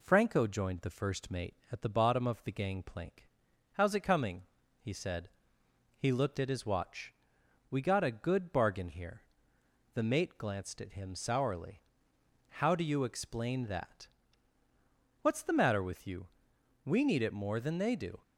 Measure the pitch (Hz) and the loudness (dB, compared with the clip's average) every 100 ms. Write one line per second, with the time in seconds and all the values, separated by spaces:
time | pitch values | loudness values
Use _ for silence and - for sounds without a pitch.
0 | - 190 226 160 110 101 95 90 92 - | 6 6 6 4 2 0 -2 -2 -6 -4
1 | 101 92 - 90 87 _ _ - 117 107 | -2 -2 -4 -6 -6 _ _ -6 -2 4
2 | 113 123 120 113 - 101 98 95 - - | 4 4 0 -2 -8 -4 -4 -4 -8 -10
3 | 85 - - _ _ _ _ - 202 202 | -12 -14 -20 _ _ _ _ 0 2 2
4 | 185 175 110 90 92 _ _ _ 110 95 | 2 2 2 -4 -14 _ _ _ -10 -6
5 | 98 87 90 _ _ _ _ _ _ _ | -4 -4 -8 _ _ _ _ _ _ _
6 | 135 123 143 - 131 131 110 95 - - | 0 2 0 0 -2 -2 0 0 -2 -10
7 | - _ _ _ _ _ _ 135 135 202 | -16 _ _ _ _ _ _ -2 2 2
8 | 156 110 160 196 175 131 107 95 87 82 | 2 -2 0 0 2 4 4 2 -6 -8
9 | 87 113 _ _ _ _ _ _ _ - | -10 -12 _ _ _ _ _ _ _ -2
10 | 113 139 185 - 107 98 - - 98 95 | 2 2 0 -4 -6 -6 -8 -12 -12 -8
11 | 95 92 - 123 131 87 87 101 _ _ | -8 -6 -2 0 0 -2 -8 -16 _ _
12 | _ _ _ _ _ - 151 175 165 147 | _ _ _ _ _ -2 0 2 0 0
13 | 127 - - 117 117 131 113 90 - _ | 0 -4 -8 -4 -2 -2 -2 -4 -6 _
14 | - _ _ _ _ _ _ _ _ _ | -20 _ _ _ _ _ _ _ _ _
15 | _ _ 302 - - 330 156 104 92 90 | _ _ 0 0 0 4 4 4 0 -6
16 | - 90 - _ _ _ _ _ 131 202 | -8 -8 -10 _ _ _ _ _ 0 2
17 | 285 156 110 104 101 113 131 170 214 226 | 4 2 0 -2 -2 -2 -2 -2 -2 -2
18 | 95 - _ | -6 -8 _